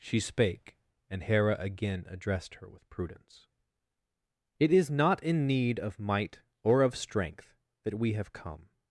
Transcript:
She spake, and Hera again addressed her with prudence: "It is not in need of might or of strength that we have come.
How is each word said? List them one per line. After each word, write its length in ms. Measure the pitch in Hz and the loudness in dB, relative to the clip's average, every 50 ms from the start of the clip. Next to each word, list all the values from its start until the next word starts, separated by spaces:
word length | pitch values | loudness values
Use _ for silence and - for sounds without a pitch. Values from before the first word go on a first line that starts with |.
| - | -6
She 160 | - - 113 | -2 -2 -2
spake, 600 | - - - - 117 95 85 - _ - _ _ _ _ _ _ _ _ | -2 -2 0 0 0 0 0 -6 _ -20 _ _ _ _ _ _ _ _
and 100 | 95 92 | -10 -8
Hera 340 | 82 - 110 107 104 104 107 - | -2 0 2 2 4 2 0 0
again 460 | 95 98 98 92 110 101 95 92 - | -4 -8 -6 -4 -4 -4 -4 -6 -8
addressed 480 | - 92 92 - 104 95 90 - - - | -12 -14 -8 -4 -2 -2 -2 -4 -10 -18
her 120 | - - | -18 -20
with 220 | - - - _ _ | -20 -20 -20 _ _
prudence: 560 | - - 90 80 - - _ _ - - _ _ _ _ _ _ _ _ _ _ _ _ _ _ _ _ _ _ _ _ _ _ _ _ | -8 -8 -8 -8 -8 -16 _ _ -20 -20 _ _ _ _ _ _ _ _ _ _ _ _ _ _ _ _ _ _ _ _ _ _ _ _
"It 140 | 147 156 170 | 2 4 4
is 160 | 185 170 135 | 4 4 2
not 340 | 143 139 147 175 190 - - | 0 2 4 2 2 2 0
in 220 | 160 165 160 143 | 0 0 2 2
need 340 | 135 135 131 123 120 120 - | 2 2 2 2 0 0 -2
of 200 | 95 107 - - | -4 -6 -6 -6
might 420 | 104 101 101 101 104 - - - _ _ _ _ - | -2 0 0 0 0 -2 -6 -18 _ _ _ _ 2
or 180 | 110 120 135 | 4 6 6
of 140 | 135 127 123 | 4 4 2
strength 580 | - - - - 107 92 78 78 - - _ _ _ _ _ _ _ _ | -4 -10 -4 -2 -2 -2 -2 -6 -14 -20 _ _ _ _ _ _ _ _
that 100 | 107 104 | -6 -2
we 200 | 110 117 113 107 | 0 0 0 0
have 200 | 110 101 - - | -2 -6 -8 -12
come. 360 | - - 87 76 78 80 _ _ _ _ _ | -12 -12 -12 -12 -12 -16 _ _ _ _ _